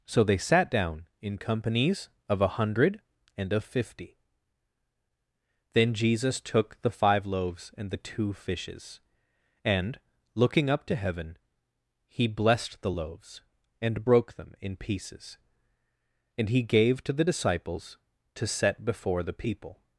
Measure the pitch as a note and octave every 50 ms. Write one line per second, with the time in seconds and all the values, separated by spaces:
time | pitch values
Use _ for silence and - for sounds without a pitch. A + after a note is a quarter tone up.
0 | _ - - B2 A2 G2 G2+ F2+ - - D#3+ F3+ F3 - - A2 F#2 E2 D#2+ D#2+
1 | E2+ _ _ _ - G2+ G2+ F#2+ - - A2+ A2+ G#2+ A#2 A2 A#2 B2+ E3 G3 -
2 | - _ _ _ _ - G#2 F#2+ G2 F#2+ - - A2 G#2+ G#2+ A2 C3+ G3 G3+ -
3 | _ _ _ _ _ _ _ - G2 F#2 G#2 G#2+ - - - C3 A#2 - - -
4 | F2 - _ _ _ _ _ _ _ _ _ _ _ _ _ _ _ _ _ _
5 | _ _ _ _ _ _ _ _ _ _ _ _ _ _ _ A#2 A2+ A#2 A#2 G#2
6 | A2+ A2+ A#2 A2 B2+ C3 B2 - _ - - A#2 G#2+ - - _ - - - -
7 | G#2+ G2+ G2+ G#2 G2 G2 F#2+ F#2 F#2 F2+ F2 F2 - - - - G#2 F#2+ G2 F#2+
8 | - - - - G#2+ G2+ G2 - - - F2+ - - - - - - - - -
9 | _ _ _ _ _ _ _ _ _ _ _ _ _ A2+ G2+ F#2 F2+ G#2+ C#3 -
10 | _ _ _ _ _ _ _ A2 A#2+ A#2+ - E3 D3 C3+ C#3 D3+ _ - G3 B2+
11 | F#2+ F#2+ F2 F2 E2 E2 E2 _ _ _ _ _ _ _ _ _ _ _ _ _
12 | _ _ _ - B2 A2+ G#2+ A2 G#2 A2 A#2+ A#2 - - - _ - G2+ F2 E2
13 | D#2 D#2 E2+ - _ - - - _ _ _ _ _ _ _ _ A#2 A#2 A2 A2+
14 | A2 B2+ B2 A#2+ A#2 - - - E2+ E2 - _ - G2 F#2+ - - - G#2 F#2
15 | - - - - - - - _ _ _ _ _ _ _ _ _ _ _ _ _
16 | _ _ _ _ _ _ _ - A2+ F#2+ A#2+ B2+ A#2+ G#2+ - G#2+ A2 A#2+ C3 C3
17 | _ - C#3 C#3+ D#3+ F3 D#3+ - - G#2+ F2 E2+ _ E2+ E2+ E2 - - - _
18 | _ _ _ _ _ _ _ - A#2 G#2 - - - G2+ - - G#2+ A#2 G#2+ -
19 | - G2+ F2+ F2+ F2 F2 - - - A#2+ - _ - - - _ _ _ _